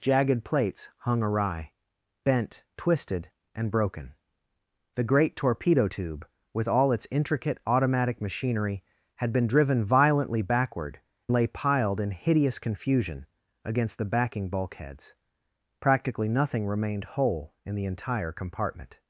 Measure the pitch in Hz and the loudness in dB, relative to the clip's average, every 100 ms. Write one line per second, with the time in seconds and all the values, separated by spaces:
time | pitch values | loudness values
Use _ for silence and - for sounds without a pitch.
0 | 131 131 135 123 - 147 107 - - _ | 4 2 4 0 0 0 0 -2 -16 _
1 | 123 117 107 104 101 82 78 _ _ _ | -2 0 2 0 0 -4 -10 _ _ _
2 | _ _ - 127 110 - _ - 175 160 | _ _ 0 0 -2 -10 _ -4 0 0
3 | - 90 - _ _ - 113 110 104 - | 0 -4 -6 _ _ -6 -2 2 0 -2
4 | 67 - _ _ _ _ _ _ _ - | -14 -18 _ _ _ _ _ _ _ -4
5 | 117 139 156 - 135 117 - 151 101 - | 2 4 2 0 -2 0 2 4 2 -2
6 | 85 76 - _ _ 113 110 113 135 117 | -6 -6 -12 _ _ -4 0 2 4 2
7 | - 143 151 147 151 - - 127 131 127 | 0 -2 0 -2 -2 -4 0 2 2 2
8 | 123 117 101 - 127 110 104 98 _ _ | 0 -2 -6 -4 -2 0 -2 -4 _ _
9 | _ - 123 120 120 139 143 127 101 127 | _ -6 0 2 4 4 4 2 4 4
10 | 147 147 135 113 95 120 127 90 73 - | 6 4 0 -2 0 0 -2 -4 -8 -10
11 | _ _ - 123 117 - 139 139 107 98 | _ _ -2 0 0 -2 0 2 0 0
12 | 101 90 165 156 139 - 117 104 - 131 | -2 -2 2 2 2 -2 -4 -4 0 0
13 | 92 69 67 _ _ _ - 113 113 - | 0 -6 -12 _ _ _ -4 -2 -2 -4
14 | 104 117 120 107 95 95 92 - 71 67 | -2 0 0 -2 -4 -4 -6 -8 -14 -14
15 | - _ _ _ _ _ _ _ 139 131 | -18 _ _ _ _ _ _ _ 0 2
16 | - 117 107 123 147 117 101 104 107 104 | 0 -2 0 0 0 -2 -2 -2 -2 -4
17 | 98 - 131 82 73 _ - 104 98 90 | -6 -2 0 -2 -8 _ -6 -4 -4 -4
18 | - 120 85 - 92 - 101 78 64 - | -4 -4 -4 -6 -10 -4 -6 -6 -18 -18